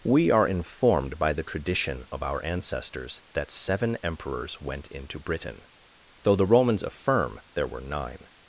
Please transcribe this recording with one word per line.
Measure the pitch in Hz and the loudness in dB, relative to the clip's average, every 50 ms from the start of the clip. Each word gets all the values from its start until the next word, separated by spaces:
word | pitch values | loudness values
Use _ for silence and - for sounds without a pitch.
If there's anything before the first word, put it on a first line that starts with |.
| - | 2
We | 113 127 151 170 160 | 4 4 4 6 6
are | 120 110 101 | 4 4 4
informed | 73 95 90 85 - - - - 120 98 73 67 69 64 71 | 4 0 -2 -4 -6 -4 2 4 4 4 4 0 -2 -4 0
by | 76 78 76 | 0 0 0
the | 76 78 | -2 -4
tradition | - - 80 71 87 90 - - - 67 64 62 - | -6 -8 -4 -2 0 0 0 0 -2 -6 -8 -10 -10
of | - 69 | -8 -6
our | 67 67 71 67 | -4 -4 -4 -4
ancestors | - 80 87 90 - - - 64 - - - 65 62 60 - - - - - | -4 -4 -4 -2 -2 -2 -4 -4 -6 -6 -8 -8 -8 -8 -10 -12 -12 -6 -4
that | 73 73 - | -4 -2 0
seven | - - - - 95 101 120 117 117 - | 0 0 2 2 2 0 0 -2 -2 -2
emperors | - 85 82 - - 69 67 62 60 60 - - | -4 -6 -6 -6 -6 -6 -6 -6 -6 -8 -10 -8
went | 73 67 67 71 71 - | -8 -8 -8 -8 -10 -12
into | - 69 69 - - - | -12 -12 -10 -10 -12 -10
Britain, | - - 82 82 - 60 52 50 - - - - - - - - - - - - - | -4 -4 -4 -4 -4 -10 -12 -12 -18 -20 -20 -20 -20 -20 -20 -20 -20 -20 -20 -2 2
though | 107 101 | 4 4
the | 92 98 | 6 6
Romans | 92 113 123 127 120 110 95 | 6 6 6 6 6 2 2
affirm | - - - - - 139 135 113 76 60 53 - - - - | -2 -6 -8 -4 0 2 2 2 2 -2 -4 -14 -20 -6 -2
there | - 71 64 | -2 -2 -2
were | 62 62 | -4 -8
nine. | 64 67 73 73 65 62 62 - - - - - - | -8 -6 -6 -4 -4 -6 -10 -14 -18 -20 -20 -20 -20